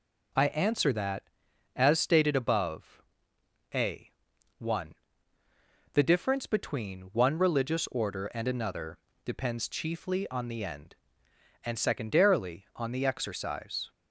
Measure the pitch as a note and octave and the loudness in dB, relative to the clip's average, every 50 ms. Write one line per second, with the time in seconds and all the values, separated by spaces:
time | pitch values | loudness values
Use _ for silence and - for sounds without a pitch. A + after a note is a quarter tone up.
0 | _ _ _ _ _ _ _ - C#3+ C#3+ - D3+ F3 G#3+ A#3 - - D3 A#2 G#2+ | _ _ _ _ _ _ _ 2 2 2 2 0 0 0 0 2 2 2 2 2
1 | G2 G2 G2 - _ _ _ _ _ _ _ _ _ _ _ - B2+ C#3 D#3+ D#3 | -2 -2 -4 -6 _ _ _ _ _ _ _ _ _ _ _ 4 4 4 4 4
2 | - - F3+ D#3+ D3+ D3+ C#3 C3+ A#2+ - A#2 G#2 F#2 E2 D#2+ - - - - - | 2 4 4 4 4 4 2 2 2 2 2 2 2 0 -4 -6 -12 -20 -20 -20
3 | _ _ _ _ _ _ _ _ _ _ _ _ _ _ - C3 A#2+ G2+ E2 - | _ _ _ _ _ _ _ _ _ _ _ _ _ _ -2 -2 -2 -2 -2 -6
4 | - _ _ _ _ _ _ _ _ _ _ _ A2+ A2+ A2+ F#2+ E2 D#2 - _ | -14 _ _ _ _ _ _ _ _ _ _ _ -2 -2 -2 -2 -4 -8 -16 _
5 | _ _ _ _ _ _ _ _ _ _ _ _ _ _ _ _ _ _ _ D3 | _ _ _ _ _ _ _ _ _ _ _ _ _ _ _ _ _ _ _ 2
6 | C#3 C#3+ E3+ F3+ - C4 C4+ C#4 - - - G3+ - - - B2+ A2 G2 F#2+ F#2 | 4 4 4 2 4 0 0 0 0 -2 -2 -4 -2 -4 -6 -4 -4 -6 -8 -10
7 | F#2 F#2 - A2+ B2 C3+ D3+ E3 F#3 F3+ D#3+ C#3 C3 B2+ D#3+ D#3+ - - - B2 | -12 -4 2 4 4 4 4 4 2 4 4 2 2 2 -2 -2 -2 -4 -2 0
8 | A2 G2+ G2 G2 G2 G2+ - A2+ A2+ B2+ B2 B2 A2+ G2+ E2+ E2+ D#2+ D#2+ E2 _ | 0 0 0 -4 -6 -4 -4 -4 -2 -2 -2 -2 -4 -4 -4 -4 -8 -8 -10 _
9 | _ _ _ _ _ - A2+ - C3+ B2 A#2+ A#2 - - - - - D#3+ E3 - | _ _ _ _ _ -8 -6 -4 -4 -4 -4 -4 -6 -6 -8 -6 -6 -6 -6 -6
10 | - F#3 F#3 F#3+ G3 - B2+ B2 B2 A#2+ A#2 A#2 G#2 F2 D2+ D2 D2+ - - _ | -4 -4 -4 -4 -4 -4 -6 -6 -4 -4 -4 -4 -4 -6 -6 -10 -14 -20 -20 _
11 | _ _ _ _ _ _ _ _ _ _ _ _ - A#2+ A#2 - - C3 A2+ - | _ _ _ _ _ _ _ _ _ _ _ _ -8 -6 -6 -2 0 -2 0 -2
12 | A2+ A2 B2 D#3+ F#3+ G#3 F#3 C3 F#2+ F2+ E2+ F#2 _ _ _ - A#2 A#2 B2 B2+ | -4 0 4 4 6 6 4 2 0 -4 -8 -10 _ _ _ -8 -6 -4 -2 0
13 | C3+ C3+ C3 - - G2+ F2+ - - E2+ D2 C#2+ - - - - - - _ _ | -2 -2 -2 -2 -8 -8 -6 -6 -6 -6 -6 -6 -8 -10 -10 -10 -10 -10 _ _
14 | _ _ | _ _